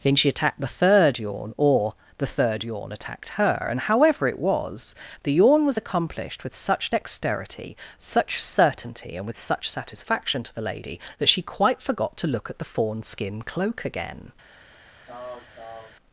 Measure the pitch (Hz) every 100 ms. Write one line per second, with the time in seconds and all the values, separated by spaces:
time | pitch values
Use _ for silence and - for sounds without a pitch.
0 | 139 139 143 - 151 - 135 - 180 202
1 | 160 123 104 104 110 113 147 127 107 -
2 | _ - 139 - 120 107 113 104 104 107
3 | - 110 - - 202 120 - 127 - 226
4 | 311 294 127 - 170 151 - 95 - -
5 | - - - 147 220 302 294 - - 180
6 | 165 - - - - - - 185 - 240
7 | - - 143 104 - - - - - -
8 | - - - - - - 160 - 120 117
9 | - 82 104 - - 156 - - - -
10 | - 220 - 127 113 - 107 104 - -
11 | - - 139 - - - 202 262 - 226
12 | 220 - 160 113 - - - - 110 110
13 | 107 - 98 107 - 165 202 233 131 90
14 | 85 - - _ - - - - - -
15 | - 123 - 120 117 117 113 113 110 -
16 | _